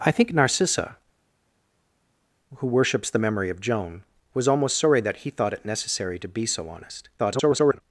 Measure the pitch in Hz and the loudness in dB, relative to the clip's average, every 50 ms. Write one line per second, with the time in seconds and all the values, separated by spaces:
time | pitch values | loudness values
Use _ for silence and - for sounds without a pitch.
0 | - 160 - - 240 - 170 160 135 127 - - 123 - - - 82 - - _ | 2 2 4 2 2 2 4 2 4 4 4 0 0 0 0 -2 -4 -6 -10 _
1 | _ _ _ _ _ _ _ _ _ _ _ _ _ _ _ _ _ _ _ _ | _ _ _ _ _ _ _ _ _ _ _ _ _ _ _ _ _ _ _ _
2 | _ _ _ _ _ _ _ _ _ _ 135 - 143 127 120 127 131 - - 117 | _ _ _ _ _ _ _ _ _ _ -10 -6 -4 2 2 4 4 4 0 -2
3 | - - - 117 110 110 110 101 95 92 87 90 98 117 117 107 92 85 85 98 | -2 -2 -2 0 0 2 0 0 -2 -4 -4 -4 -2 -2 -2 -2 -2 -6 -10 -14
4 | - _ _ _ _ _ _ 131 123 139 139 143 139 127 - - - 156 147 123 | -18 _ _ _ _ _ _ 0 2 2 2 4 2 0 0 2 4 4 4 4
5 | 104 104 95 - - 143 - - 113 101 101 - - 104 107 107 - - - - | 2 0 -4 -4 -10 -10 -2 -2 -2 -2 -2 -6 -6 -6 -6 -6 -4 -6 -6 -4
6 | 98 92 90 90 - 92 90 113 113 110 - - 82 80 80 87 - - - - | -4 -6 -6 -8 -10 -8 -6 -4 -4 -4 -4 -6 -8 -12 -12 -16 -16 -18 -18 -20
7 | - - _ _ 117 104 101 131 147 151 139 - 151 143 135 - _ _ | -20 -20 _ _ -2 -2 0 2 2 2 2 4 2 2 2 0 _ _